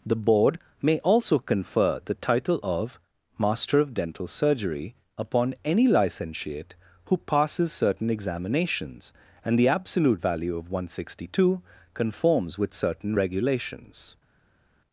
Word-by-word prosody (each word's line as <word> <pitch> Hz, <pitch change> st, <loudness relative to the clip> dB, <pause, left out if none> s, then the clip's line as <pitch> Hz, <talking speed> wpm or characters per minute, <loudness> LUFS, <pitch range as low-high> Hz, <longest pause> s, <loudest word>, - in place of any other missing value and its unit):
The 115 Hz, +1 st, 0 dB
Board 110 Hz, +6 st, +4 dB, 0.2 s
may 155 Hz, +2 st, +3 dB
also 195 Hz, -3 st, +4 dB
confer 100 Hz, -6 st, 0 dB
the -, -, -4 dB
title -, -, 0 dB
of -, -, -3 dB, 0.4 s
"Master 115 Hz, +7 st, +2 dB
of 145 Hz, -3 st, +1 dB
Dental 85 Hz, -2 st, -5 dB
Surgery" 100 Hz, -, -1 dB, 0.2 s
upon 120 Hz, +3 st, -1 dB
any 190 Hz, +12 st, +4 dB
licentiate 80 Hz, -, 0 dB, 0.3 s
who 185 Hz, -, +2 dB
passes 155 Hz, +2 st, +1 dB
certain 110 Hz, -1 st, +2 dB
examinations 95 Hz, -, -3 dB, 0.3 s
and 115 Hz, +1 st, +2 dB
the 120 Hz, -, +6 dB
absolute 140 Hz, -, +2 dB
value 85 Hz, +1 st, -2 dB
of 85 Hz, +2 st, -11 dB
one 95 Hz, -1 st, -3 dB
hundred 85 Hz, -, -10 dB
sixty 85 Hz, -, -7 dB
two 185 Hz, -1 st, +3 dB, 0.3 s
conforms 110 Hz, -, 0 dB
with 100 Hz, -1 st, -2 dB
certain 105 Hz, +3 st, -2 dB
regulations. 105 Hz, +6 st, -2 dB
110 Hz, 130 wpm, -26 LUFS, 90-150 Hz, 0.4 s, the